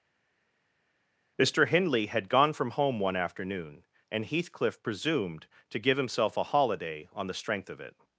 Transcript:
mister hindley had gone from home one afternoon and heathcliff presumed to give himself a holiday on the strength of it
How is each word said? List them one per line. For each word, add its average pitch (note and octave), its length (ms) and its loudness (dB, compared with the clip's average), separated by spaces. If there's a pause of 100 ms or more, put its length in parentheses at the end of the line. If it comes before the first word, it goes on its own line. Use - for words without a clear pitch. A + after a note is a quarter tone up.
(1400)
mister C3+ 280 4
hindley C#3+ 420 2
had G2+ 220 -2
gone C#3+ 240 6
from B2+ 180 -2
home C3+ 300 0
one F#2+ 160 2
afternoon F2+ 680 -4 (240)
and A2 160 -2
heathcliff C3+ 560 -2
presumed G#2 680 -2 (220)
to B2 100 -8
give C3 180 2
himself A#2 400 0
a F#2 80 0
holiday F2 680 0
on G2 140 -6
the F#2 60 -6
strength G2+ 360 -6
of C#2+ 120 -14
it - 160 -16 (220)